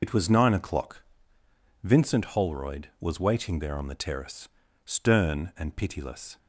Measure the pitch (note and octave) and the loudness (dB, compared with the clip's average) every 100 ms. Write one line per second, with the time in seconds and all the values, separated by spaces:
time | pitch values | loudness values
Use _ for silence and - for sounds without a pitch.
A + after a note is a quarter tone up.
0 | - A2 F2 A2+ B2 G2 - D2+ - - | 0 0 4 6 6 4 0 -4 -4 -18
1 | _ _ _ _ _ _ _ _ F2+ C3+ | _ _ _ _ _ _ _ _ 4 4
2 | D3+ B2 - A2 F#2 C#2+ C#2 C#2+ - _ | 6 0 0 -2 -2 -2 -6 -8 -12 _
3 | E2+ D#2 F#2+ A#2 - E2 D2+ C#2+ C#2+ C2+ | -6 0 0 0 -2 -4 -4 -6 -6 -8
4 | - C2+ C#2 - - _ _ _ - - | -6 -8 -8 -16 -20 _ _ _ -8 -2
5 | A#2 A2 E2+ D2 E2+ - D#2 - G2 - | 2 4 4 0 -6 -6 -8 -6 -6 -6
6 | C2+ B1+ - - | -10 -12 -16 -18